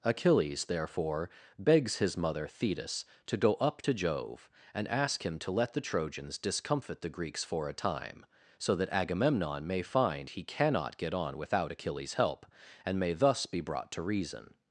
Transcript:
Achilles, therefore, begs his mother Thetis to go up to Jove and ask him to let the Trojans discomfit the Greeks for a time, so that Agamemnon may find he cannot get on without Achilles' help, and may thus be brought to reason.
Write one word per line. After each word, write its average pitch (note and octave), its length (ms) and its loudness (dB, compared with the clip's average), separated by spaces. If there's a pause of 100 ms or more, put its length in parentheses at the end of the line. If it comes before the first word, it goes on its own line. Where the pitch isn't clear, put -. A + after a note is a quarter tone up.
Achilles, A2+ 600 4
therefore, D#2+ 640 -2 (300)
begs C#3+ 380 4
his F#2+ 200 2
mother D2+ 300 0
Thetis - 580 -4 (220)
to A#2 100 -2
go G#2 180 4
up - 260 0
to C#3+ 120 0
Jove C#2+ 560 -2 (240)
and G#2+ 140 -4
ask C#3 380 -2
him D#2+ 140 -2
to - 120 -4
let A2+ 220 2
the D3+ 80 -2
Trojans D2 560 -2
discomfit - 640 -2
the F2 80 -4
Greeks D#2 340 -6
for D#2 240 -2
a C#2+ 60 -4
time, - 520 -4 (340)
so G#2+ 160 2
that F2+ 180 0
Agamemnon F2 760 2
may F#2 160 -2
find D#2+ 460 0
he F2+ 140 -10
cannot A#2+ 540 0
get E2 160 -2
on D2+ 240 -2
without D2+ 360 -2
Achilles' C#2+ 440 -6
help, F2+ 300 0 (400)
and F#2+ 140 0
may F2 140 2
thus B2+ 340 4
be F2 140 -4
brought D2 320 -6
to E2 100 -6
reason. E2+ 520 -4 (160)